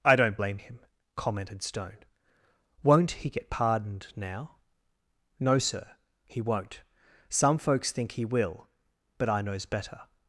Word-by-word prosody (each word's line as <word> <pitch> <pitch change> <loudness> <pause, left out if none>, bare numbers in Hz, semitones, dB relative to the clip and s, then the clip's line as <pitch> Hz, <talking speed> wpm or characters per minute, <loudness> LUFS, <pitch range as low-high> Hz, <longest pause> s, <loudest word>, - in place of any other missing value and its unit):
"I 135 - +10
don't 115 -5 +4
blame 100 -1 -3
him," 120 +4 -17 0.3
commented 100 -3 -5
Stone. - - -6 0.8
"Won't 155 +4 +7
he 150 - -6
get - - -7
pardoned 105 -4 -1
now?" 105 +9 -9 0.8
"No, 130 +1 +5
sir, 130 0 -2 0.3
he - - -7
won't. 110 -4 -3 0.5
Some 145 +2 +5
folks 140 -4 +1
think 120 -3 -4
he 120 - -3
will, 115 -6 -1 0.5
but 125 - 0
I 105 -1 +2
knows 100 -1 -5
better. 105 0 -6
115 Hz, 140 wpm, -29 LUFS, 100-130 Hz, 0.8 s, I